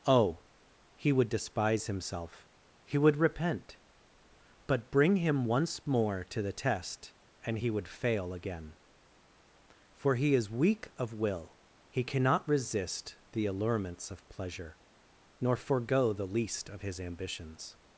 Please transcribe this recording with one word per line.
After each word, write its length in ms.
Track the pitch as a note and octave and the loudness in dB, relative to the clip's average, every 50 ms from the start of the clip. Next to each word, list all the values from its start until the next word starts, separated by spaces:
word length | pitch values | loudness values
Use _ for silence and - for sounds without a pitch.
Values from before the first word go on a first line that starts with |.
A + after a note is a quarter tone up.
| _ | _
Oh, 360 | - C3+ B2 A2 F2+ D#2+ - - - _ _ _ _ _ _ _ _ _ | 6 6 6 6 4 0 -6 -16 -20 _ _ _ _ _ _ _ _ _
he 160 | - - D3 | -2 0 2
would 180 | C#3 C3 B2 G#2+ | 4 4 4 2
despise 580 | A#2 G#2 - - - A#2 G#2+ A2 A2+ G#2+ - | 0 -4 -4 -4 -2 0 2 2 2 2 0
himself, 600 | - G2+ F#2+ - - - F2 E2+ E2+ - - - _ _ _ _ _ _ _ _ | -4 -6 -6 -6 -6 -8 -8 -8 -10 -14 -20 -20 _ _ _ _ _ _ _ _
he 120 | - - | -4 0
would 200 | C#3+ C#3+ D3+ D3 | 6 6 6 6
repent; 600 | D3 E3 D#3 - - D#3+ F3 C#3 G2 - - - - _ _ _ _ _ _ _ - - _ - _ - - - _ - | 6 2 0 2 0 -2 -2 -2 -4 -8 -14 -20 -20 _ _ _ _ _ _ _ -20 -20 _ -20 _ -20 -20 -20 _ -2
but 240 | - C#3 A#2+ A2 - | 0 0 0 0 2
bring 260 | - C#3+ C#3+ E3+ G3+ | 4 6 6 6 6
him 280 | F#3+ E3+ E3 D#3 C#3 B2 | 4 4 2 2 2 2
once 400 | A2 A#2 C3 E3 E3 - - - | 2 2 2 0 0 -4 -8 -2
more 380 | D3 C3+ A#2+ A2 G#2 G2 F#2 F2+ | 0 2 2 2 2 0 -4 -6
to 160 | - - A#2+ | -6 -4 -4
the 120 | G2+ G2 F#2+ | -4 -4 -6
test, 600 | - - C#3 A2 F2+ F2+ - - - - - _ _ _ _ _ _ - | -2 -2 0 -2 0 -4 -10 -14 -14 -16 -20 _ _ _ _ _ _ -6
and 160 | A2+ A2+ | -6 -4
he 140 | A2 A#2 A#2+ | -2 -2 -2
would 180 | G#2+ G#2 F2+ - | -2 -2 -4 -6
fail 440 | - - - B2 A2+ G2+ F#2 F2+ | -12 -4 -2 0 0 0 -2 -4
again; 440 | F#2 F2 - G2 F2+ E2 D#2+ D#2 D2+ _ _ _ _ _ _ _ _ _ _ _ _ _ _ _ _ _ _ _ - _ _ _ | -8 -8 -8 -8 -8 -8 -12 -14 -16 _ _ _ _ _ _ _ _ _ _ _ _ _ _ _ _ _ _ _ -20 _ _ _
for 220 | _ - - C#3 C3 | _ -2 0 0 2
he 200 | A#2 C3+ D3 C#3 | 2 2 4 4
is 160 | B2 A2 G2+ | 2 2 0
weak 380 | A2 A#2+ D3 G3+ A3 A2 - - _ | -2 2 2 2 2 0 -6 -16 _
of 160 | - B2+ A2 | -6 -6 -6
will, 440 | A2+ G#2+ A2 G#2 F#2+ E2+ D#2 - - _ _ _ _ _ _ _ | -2 -2 0 0 0 -2 -6 -12 -20 _ _ _ _ _ _ _
he 120 | - C3 B2 | -4 -4 -4
cannot 420 | - - C3+ B2+ C3 D3 F#3+ - | -2 0 0 2 2 2 0 2
resist 680 | - D3 C#3 A#2+ - - G#2 F#2 - - - - - - - _ _ | 0 0 0 0 -2 -2 -2 -2 -2 -8 -10 -12 -14 -18 -18 _ _
the 120 | - A2 G#2+ | -4 -2 -2
allurements 640 | G2+ F#2+ F#2+ G#2 A2+ A#2 G#2+ F#2+ F2+ F2 - - - | -2 -2 0 0 0 0 0 -2 -4 -8 -10 -12 -14
of 160 | G2 - _ _ | -14 -14 _ _
pleasure, 480 | - - F#2+ F2+ E2+ - F2 D#2+ - _ - _ _ _ _ _ _ _ _ _ _ _ | -12 -8 -8 -8 -8 -10 -12 -14 -16 _ -20 _ _ _ _ _ _ _ _ _ _ _
nor 160 | B2 B2 B2 | 0 0 0
forego 560 | - - - C#3 B2+ A#2 G#2+ C3 C3+ B2+ A2+ | -2 0 0 0 0 2 2 2 4 4 2
the 140 | G#2 F#2+ G2+ | 2 -2 -4
least 420 | F#2 F#2+ A#2 A#2 G2 - - - - | -2 -2 -2 -2 -2 -6 -10 -10 -12
of 120 | G2 G2+ | -12 -8
his 200 | - G2+ F2+ F#2 | -6 -6 -6 -6
ambitions. 760 | F2+ F2+ F2 E2 F#2 F2+ - - E2+ D#2 D#2+ - - - - - _ _ _ | -8 -8 -6 -8 -8 -8 -8 -10 -12 -14 -14 -16 -16 -18 -18 -20 _ _ _